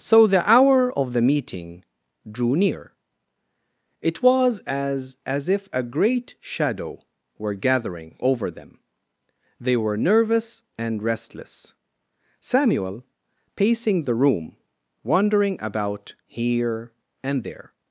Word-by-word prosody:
So 225 Hz, 0 st, +7 dB
the 190 Hz, -3 st, +4 dB
hour 255 Hz, +1 st, +6 dB
of 135 Hz, -3 st, -1 dB
the 120 Hz, -, +1 dB
meeting 95 Hz, -10 st, -1 dB, 0.5 s
drew 120 Hz, +4 st, 0 dB
near. 195 Hz, +4 st, -1 dB, 1.1 s
It -, -, -3 dB
was 255 Hz, -4 st, +4 dB
as 135 Hz, -1 st, -4 dB
as 140 Hz, +1 st, -3 dB
if 195 Hz, +1 st, -1 dB
a 130 Hz, -, -1 dB
great 235 Hz, -, -1 dB
shadow -, -, -4 dB, 0.3 s
were 105 Hz, -1 st, -4 dB
gathering 95 Hz, -7 st, -2 dB
over 130 Hz, -3 st, 0 dB
them. -, -, -17 dB, 0.8 s
They 125 Hz, 0 st, +1 dB
were 110 Hz, +1 st, -1 dB
nervous 225 Hz, +2 st, +2 dB
and 115 Hz, -2 st, -4 dB
restless 115 Hz, 0 st, -6 dB, 0.6 s
Samuel 125 Hz, -, 0 dB, 0.5 s
pacing 210 Hz, -5 st, +1 dB
the 120 Hz, -4 st, 0 dB
room, 125 Hz, -, +1 dB, 0.5 s
wandering 205 Hz, 0 st, +2 dB
about 105 Hz, -1 st, -5 dB
here 120 Hz, -1 st, -2 dB, 0.3 s
and 135 Hz, -2 st, -2 dB
there. -, -, -12 dB
130 Hz, 115 wpm, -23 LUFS, -, 1.1 s, So